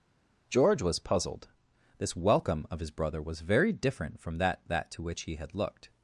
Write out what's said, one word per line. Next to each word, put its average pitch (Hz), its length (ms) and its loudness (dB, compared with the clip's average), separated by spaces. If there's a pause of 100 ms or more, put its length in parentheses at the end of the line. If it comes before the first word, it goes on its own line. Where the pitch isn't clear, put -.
(480)
George 139 320 4
was 87 200 0
puzzled. - 480 -2 (500)
This - 160 -4
welcome 90 560 2
of 82 80 -6
his 80 120 -6
brother 78 300 -2
was 80 200 -8
very 123 320 2
different - 480 -4
from 82 160 -6
that 90 300 2
that - 240 -2
to - 120 -12
which 85 200 -6
he 80 140 -6
had 76 180 -12
looked. - 340 -6 (160)